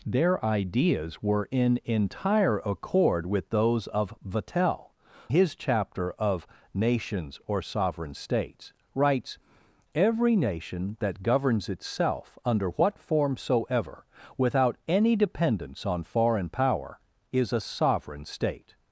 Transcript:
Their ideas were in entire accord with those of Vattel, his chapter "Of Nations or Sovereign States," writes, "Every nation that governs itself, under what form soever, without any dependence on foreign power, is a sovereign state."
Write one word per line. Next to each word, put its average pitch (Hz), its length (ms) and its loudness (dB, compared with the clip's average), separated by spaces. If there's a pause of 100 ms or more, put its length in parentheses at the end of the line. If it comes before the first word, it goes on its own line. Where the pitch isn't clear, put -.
Their 156 380 0
ideas 110 760 0
were 104 300 0
in 123 340 2
entire 120 720 2
accord 101 680 0
with 95 220 0
those 113 380 2
of 104 280 -2 (100)
Vattel, 110 680 -2 (360)
his 165 300 2
chapter 98 560 -2
"Of 98 340 -2 (260)
Nations 107 760 -2
or 101 140 -2
Sovereign 87 540 -4
States," - 580 -6 (220)
writes, 139 440 0 (580)
"Every 226 400 2
nation 92 640 -2
that 95 240 -4
governs 123 440 2
itself, - 760 -6
under 101 260 0
what 185 300 0
form 143 360 0
soever, 117 720 -2 (300)
without 127 400 2 (100)
any 214 300 2
dependence 127 680 -2
on 87 200 -2
foreign 113 440 0
power, 92 520 -2 (320)
is 127 200 0
a 113 80 0
sovereign 87 640 -2
state." - 520 -6 (140)